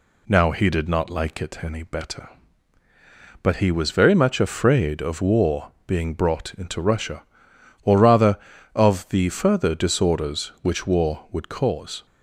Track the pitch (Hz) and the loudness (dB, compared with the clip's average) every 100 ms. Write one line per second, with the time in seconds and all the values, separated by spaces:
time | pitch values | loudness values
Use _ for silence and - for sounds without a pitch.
0 | _ _ - 98 82 78 98 82 82 82 | _ _ 0 2 2 2 0 0 -2 -4
1 | 80 85 80 - 78 - 82 80 82 80 | -2 -6 -6 -6 -12 -10 -10 -10 -10 -12
2 | 78 - - _ _ _ _ _ _ _ | -10 -16 -16 _ _ _ _ _ _ _
3 | _ - - - 95 87 95 82 78 - | _ -20 -20 -4 -4 0 0 0 -2 2
4 | 123 196 131 - 98 - 113 139 76 76 | 4 4 2 0 -4 0 2 2 0 -4
5 | 78 80 92 113 85 73 - _ - 90 | -6 -2 0 2 0 -2 -10 _ -6 -4
6 | 82 78 90 80 - - 90 - 87 110 | -4 -2 -2 -2 -8 -14 -10 -4 -2 -2
7 | - 78 _ _ _ _ _ _ - 101 | -4 -12 _ _ _ _ _ _ 2 6
8 | 117 117 107 98 - - _ - 107 92 | 8 6 4 2 -10 -20 _ 2 2 2
9 | - 98 90 - 190 202 85 80 87 - | -2 0 0 0 0 2 0 0 -2 0
10 | 90 78 76 76 - _ 90 82 - 90 | 0 0 -4 -8 -12 _ -4 -4 -2 0
11 | 80 76 - 80 - - 127 78 87 - | 0 -4 -8 -10 -10 -4 -2 -2 -10 -16
12 | _ _ | _ _